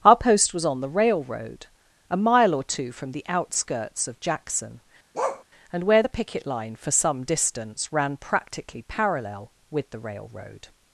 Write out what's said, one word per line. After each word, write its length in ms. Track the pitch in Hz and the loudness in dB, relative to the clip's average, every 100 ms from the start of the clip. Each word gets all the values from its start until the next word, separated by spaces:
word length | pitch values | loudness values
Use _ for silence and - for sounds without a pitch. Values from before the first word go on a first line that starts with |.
Our 120 | 208 | 10
post 380 | 226 247 208 - | 8 6 4 4
was 120 | 175 | 2
on 160 | 160 131 | -2 -2
the 80 | 135 | -2
railroad 760 | 175 226 185 123 113 110 120 - _ _ _ _ | 2 2 2 -2 -10 -10 -14 -20 _ _ _ _
a 80 | 180 | 0
mile 380 | 214 247 220 | 4 6 6
or 80 | 143 | 2
two 280 | - - 123 | -2 -6 -6
from 220 | - 135 | -8 -10
the 100 | 147 - | -8 -2
outskirts 760 | 180 - - - 123 107 - | -4 -2 -4 -2 -4 -6 -6
of 140 | - 120 | -8 -4
Jackson, 600 | 175 156 - - 110 120 _ - _ - 539 - _ - - | -4 -4 -4 -6 -6 -16 _ -20 _ -4 -4 -4 _ -20 -8
and 100 | 175 | -4
where 220 | 185 220 | 4 4
the 80 | 226 | 4
picket 360 | - 220 - | -4 -6 -6
line 300 | 139 120 110 | -6 -6 -6
for 160 | 117 - | -8 0
some 320 | - 165 131 | 2 2 -2
distance 640 | 127 160 - - 110 107 - | -2 0 0 -2 -10 -10 -4
ran 240 | 156 143 143 | -2 -2 -4
practically 640 | - 202 - - - 127 | -2 -2 -2 -14 -12 -16
parallel 680 | - - 214 156 104 101 104 _ _ | -10 -2 0 0 -4 -10 -14 _ _
with 200 | 151 - | -6 -4
the 80 | 110 | -10
railroad. 680 | 113 104 107 107 101 104 - _ _ | -10 -10 -12 -16 -16 -18 -20 _ _